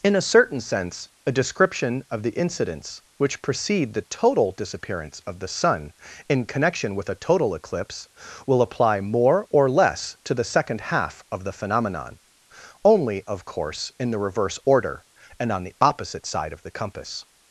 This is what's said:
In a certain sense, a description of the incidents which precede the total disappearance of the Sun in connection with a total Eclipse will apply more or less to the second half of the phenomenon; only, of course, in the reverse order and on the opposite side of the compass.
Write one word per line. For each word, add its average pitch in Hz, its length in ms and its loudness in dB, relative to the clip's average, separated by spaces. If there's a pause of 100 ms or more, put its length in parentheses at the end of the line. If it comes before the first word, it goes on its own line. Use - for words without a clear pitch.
In 202 120 4
a 185 120 2
certain 226 320 4
sense, 95 500 -4 (180)
a 143 40 2
description 131 760 0
of 110 140 -6
the 117 80 -2
incidents - 720 -4 (140)
which - 260 -2
precede 143 500 -2
the 110 80 -2
total 175 500 2
disappearance 87 760 -8
of 92 100 -10
the 92 100 -10
Sun 90 460 -2 (340)
in 127 200 2
connection 139 480 -2
with 98 120 -4
a 101 60 -4
total 151 400 2
Eclipse - 540 -8 (400)
will 127 160 4
apply 110 360 2
more 120 520 2
or 139 180 6
less 131 540 2
to - 100 -4
the 120 160 -2
second 139 320 0
half - 500 -4
of 95 120 -8
the 95 100 -6
phenomenon; 101 640 -2 (680)
only, 143 440 4
of 101 180 -6
course, - 540 -8
in 123 100 -2
the 113 80 -2
reverse 101 480 -2
order 110 400 2 (340)
and 120 120 -2
on 92 140 -2
the 92 140 -12
opposite 135 460 2
side 80 260 -4
of 82 120 -16
the - 80 -12
compass. - 560 -10 (240)